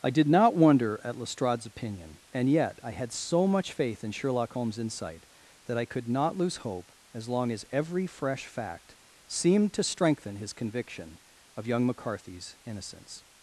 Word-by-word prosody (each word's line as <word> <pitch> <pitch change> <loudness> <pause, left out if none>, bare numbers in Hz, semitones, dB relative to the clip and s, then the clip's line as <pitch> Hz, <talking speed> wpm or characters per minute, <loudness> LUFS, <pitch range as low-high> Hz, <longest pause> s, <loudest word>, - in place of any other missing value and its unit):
I 125 - +2
did 155 +4 +5
not 195 +10 +8
wonder 135 -10 +6
at 120 0 -6
Lestrade's 120 -1 -2
opinion, 95 - -11 0.2
and 130 0 +1
yet 155 +2 +3
I - - -9
had 115 +1 -7
so 170 - +2
much 195 -1 +2
faith 115 -3 -3
in 110 - -6
Sherlock 120 +1 -2
Holmes' 120 -3 -4
insight 110 -8 -7 0.4
that 120 - -4
I 120 - 0
could 125 -1 -7
not 140 +9 +1
lose 175 -1 0
hope 90 0 -9 0.2
as 115 -1 -10
long 125 -1 -1
as 105 -2 -6
every 175 +7 -1
fresh 135 -5 -5
fact - - -10 0.3
seemed 200 +3 +4
to 210 - 0
strengthen 145 - +1
his 105 -1 -8
conviction 105 -8 -8 0.4
of 110 - -9
young 120 0 +2
McCarthy's 100 -7 -5
innocence. 105 -5 -12
120 Hz, 175 wpm, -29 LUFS, 110-150 Hz, 0.4 s, not